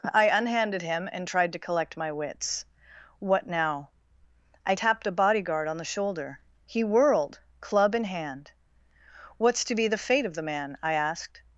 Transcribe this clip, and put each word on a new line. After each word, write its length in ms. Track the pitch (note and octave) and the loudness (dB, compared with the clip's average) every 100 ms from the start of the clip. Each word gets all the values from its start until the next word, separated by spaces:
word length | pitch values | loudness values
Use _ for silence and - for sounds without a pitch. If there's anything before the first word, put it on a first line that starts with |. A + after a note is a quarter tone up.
| - | 4
I 140 | G#3+ G#3+ | 4 6
unhanded 520 | G3+ A#3 A#3 G#3+ F#3+ | 4 2 0 0 -2
him 260 | E3+ E3 F#3 | -2 -4 -4
and 160 | - F3+ | -8 -2
tried 260 | F3+ F3 | 2 2
to 60 | E3+ | -2
collect 360 | - E3+ D#3+ | -2 -2 -2
my 160 | - D#3 | -4 -6
wits. 540 | D3 D3 - - - - _ - - - _ | -4 -6 -6 -6 -6 -10 _ -20 -20 -20 _
What 260 | G3 F#3+ | 2 2
now? 440 | - E3+ D#3+ C#3+ C#3+ _ _ _ _ _ _ _ | 2 0 0 -2 -8 _ _ _ _ _ _ _
I 100 | - | -2
tapped 340 | G3 A3+ A3 G#3+ | 2 2 2 -2
a 40 | |
bodyguard 560 | F3+ G3 A3 F3+ D#3 D#3 | 2 2 2 0 -2 -2
on 100 | D#3+ | -6
the 60 | |
shoulder. 560 | D#3 - G3+ F3 C#3 C#3 _ _ | -6 -4 -4 -4 -10 -14 _ _
He 200 | _ A3+ | _ -2
whirled, 560 | A3 A3 C#4+ G3 C#3+ - _ _ | 2 4 6 4 0 -8 _ _
club 380 | - G#3 G3+ A#3 | 0 2 4 2
in 80 | |
hand. 480 | G#3 F#3 D3+ C3+ C#3+ _ _ _ _ _ - - - - | -4 -6 -8 -10 -16 _ _ _ _ _ -20 -20 -20 2
"What's 260 | A3+ A#3+ | 2 2
to 100 | - | -2
be 140 | A3+ A3 | 0 0
the 80 | G#3 | -2
fate 280 | - C4 | 2 2
of 100 | A3+ | 2
the 80 | D#3+ | -4
man?" 340 | D#3 D3 C#3+ C#3 | -4 -4 -6 -6
I 120 | D#3+ | -2
asked. 480 | D#3 D3+ E3+ - - _ | 0 0 -4 -12 -18 _